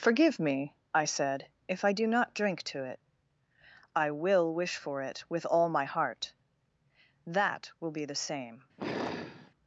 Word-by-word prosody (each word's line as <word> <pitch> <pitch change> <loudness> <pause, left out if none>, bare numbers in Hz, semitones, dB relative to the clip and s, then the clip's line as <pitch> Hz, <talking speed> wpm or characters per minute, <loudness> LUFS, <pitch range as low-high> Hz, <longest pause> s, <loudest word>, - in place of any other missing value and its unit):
"Forgive 255 +4 +6
me," 145 -2 0 0.2
I 155 -1 +6
said, 140 -3 0 0.2
"if 185 +2 -1
I 200 - +6
do 225 +3 +1
not 235 +2 +3
drink 205 -6 0
to 140 -2 -5
it. 125 - -10 1.0
I 150 - +4
will 170 +3 +4
wish 175 +2 -1
for 140 -3 -5
it - - -7
with 170 -1 -3
all 170 0 +5
my 150 -4 +2
heart. - - -2 0.9
That 195 +3 +1
will 165 -1 -5
be 155 -1 -5
the 145 0 -9
same." 135 -4 -4
160 Hz, 155 wpm, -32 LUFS, 145-190 Hz, 1.0 s, Forgive